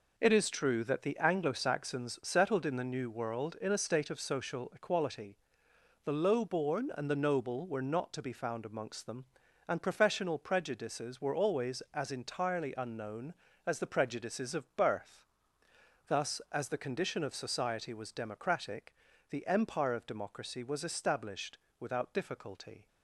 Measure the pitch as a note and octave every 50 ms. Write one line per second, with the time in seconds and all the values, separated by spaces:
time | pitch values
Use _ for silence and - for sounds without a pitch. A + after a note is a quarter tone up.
0 | _ _ _ _ - A3+ A3 G#3+ - - - - D#3 C#3 A#2+ A2+ A2+ A#2+ C3+ -
1 | - C#3+ C#3+ - - D#3+ F3+ F#3+ E3 D3 B2 - - C3 B2+ - - - - B2+
2 | B2 A#2 - - - - - F3 F#3+ - A#3 F3 C#3+ D#3 C3 B2 B2+ B2+ B2+ C3
3 | B2+ A#2+ G#2+ A#2 A2+ A2 A2+ A#2+ C#3 E3 - - F3 F#3+ G3+ G3 - - E3+ D#3
4 | D3 - D#3+ - - - D3 C3 - - - B2+ B2 - - C#3+ - - F3+ E3+
5 | D3+ B2 - - G#2+ G2+ G2+ _ _ _ _ _ _ _ _ _ _ _ _ _
6 | _ D#3 D3 D3+ E3 F#3+ A3 A#3+ A3 F3 - E3+ D3 C#3+ D#3+ G#3 B3+ D4 - -
7 | D3 C#3+ D3 C#3+ C#3+ D3 C#3+ C3+ A2+ B2 A#2+ B2+ E3+ F#3+ C#3 C3 C3 C3+ D3+ F3
8 | - - - D3+ A#2+ B2+ A#2 - - A#2 A#2 A#2 - G#2+ G#2+ A2 G#2+ G#2+ - -
9 | - - A2 B2+ C3 _ _ _ _ _ _ _ _ - F3 E3 - D3+ B2+ -
10 | G#3+ G3+ - - G3+ F3 D#3+ C3+ _ - F#3+ F#3 D#3+ D#3 B2+ G#2+ A#2 A2 - -
11 | A#2+ A#2+ C3 - C#3+ C#3 C#3 D#3+ G3 A3 F3 C3+ B2 B2 C3 C3 - _ - D3
12 | C#3+ B2 C#3 B2+ A#2 - - - F3+ F#3 F3+ F3 D#3 C3+ - C3 B2+ A#2+ A2+ A2
13 | G#2+ G#2+ G#2+ A2+ B2 D#3 F3 _ _ _ _ _ _ F3 D#3 - - - - E3+
14 | C#3 B2 A#2 A#2 A#2+ A2+ - - C3 B2+ D3 D#3+ - _ _ - F#3+ D3+ G#2 -
15 | - - - - _ _ _ _ _ _ _ _ _ _ _ - - _ _ _
16 | _ - D#3 C#3+ D3 - - - - _ - D3 C#3+ - D#3 - - C#3+ B2+ C3+
17 | F3+ - - - D#3 C3 - - - B2 - - C3 A#2+ A2+ A2 - - A#2 A2
18 | A2 - - - A#2+ G#2+ G#2 _ - F3+ F3 D3+ - - G#2 A#2 _ - _ _
19 | _ - - _ _ _ - C#3+ - - F3 G#3+ A3+ - - E3 C#3+ C3 A#2+ A2+
20 | - - A#2+ G#2+ G#2 G2+ - - A#2+ - - C3 B2 A#2+ D3 C#3+ D#3 E3 - -
21 | - F#3 D3+ A#2+ A2 G#2+ G2 - - - - _ _ _ _ _ B2 A#2 B2+ B2
22 | A#2+ _ _ G3+ - - B2+ - - A2+ F#2+ - - A2 A2 G2 F#2+ _ _ _